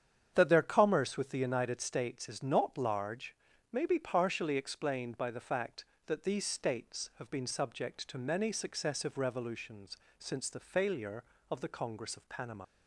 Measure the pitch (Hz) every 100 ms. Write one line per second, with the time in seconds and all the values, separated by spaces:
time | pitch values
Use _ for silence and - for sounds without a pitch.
0 | _ _ _ - 170 165 147 - 208 180
1 | 123 - 131 139 127 127 123 123 - 139
2 | 120 - - 107 131 180 381 - 120 101
3 | 101 120 - _ _ _ _ 240 339 339
4 | - 180 190 - 165 135 - - 151 131
5 | 123 113 123 117 - 131 113 - - _
6 | - 156 185 202 - - 165 120 - -
7 | - - - 139 127 - 135 - 127 -
8 | - 135 127 180 220 190 - - 151 139
9 | 151 139 131 127 120 113 - 107 98 -
10 | _ _ - 135 - 127 - 185 202 165
11 | 104 110 _ _ _ 147 - - 123 107
12 | 110 - _ - 120 107 90 _